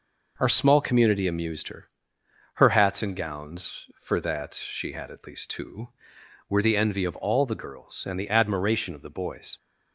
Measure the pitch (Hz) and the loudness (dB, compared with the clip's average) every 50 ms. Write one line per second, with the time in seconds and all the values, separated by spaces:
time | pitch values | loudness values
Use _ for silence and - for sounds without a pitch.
0 | _ _ _ _ _ _ _ - 131 123 - - - 139 143 147 - - 123 123 | _ _ _ _ _ _ _ 0 2 2 2 4 6 6 6 6 4 2 4 4
1 | 117 110 104 98 95 90 85 85 82 82 80 - - - - - - _ _ _ | 6 4 4 2 0 0 0 -2 -4 -4 -6 -8 -10 -12 -14 -14 -18 _ _ _
2 | _ _ _ _ _ _ _ _ _ _ _ - 139 120 - 113 101 98 - - | _ _ _ _ _ _ _ _ _ _ _ 6 6 6 8 6 4 4 4 0
3 | 110 101 92 90 85 78 76 73 73 73 82 90 - - - - - _ _ _ | -2 -2 -4 -6 -6 -6 -8 -8 -8 -10 -10 -8 -10 -10 -10 -14 -18 _ _ _
4 | _ - 101 87 78 85 80 73 73 - - - - - - - - 76 - 76 | _ -2 -2 0 0 -2 -2 -2 -4 -8 -8 -10 -10 -10 -8 -8 -8 -8 -8 -8
5 | 71 69 71 - - - - - - - - - 67 60 - 95 120 - _ _ | -10 -10 -14 -14 -14 -12 -8 -8 -8 -6 -6 -8 -8 -8 -8 -12 -12 -12 _ _
6 | _ - - - - - - - _ _ 98 101 101 110 110 104 110 107 95 98 | _ -20 -20 -20 -20 -20 -20 -20 _ _ 0 2 4 4 4 4 2 2 2 0
7 | 92 87 80 - - 101 113 131 143 123 110 85 - 69 67 65 60 _ - - | 0 -2 -2 -2 -2 0 2 2 0 0 -2 -6 -6 -12 -12 -14 -16 _ -12 -10
8 | - 104 92 90 101 - 104 113 110 104 101 92 95 104 113 110 - - 80 71 | -8 -6 -6 -6 -4 2 4 4 4 4 2 0 2 0 0 0 -2 -6 -8 -10
9 | 76 73 - 95 92 85 65 - - - - _ _ _ _ _ _ _ | -12 -12 -8 -6 -6 -6 -6 -8 -10 -10 -10 _ _ _ _ _ _ _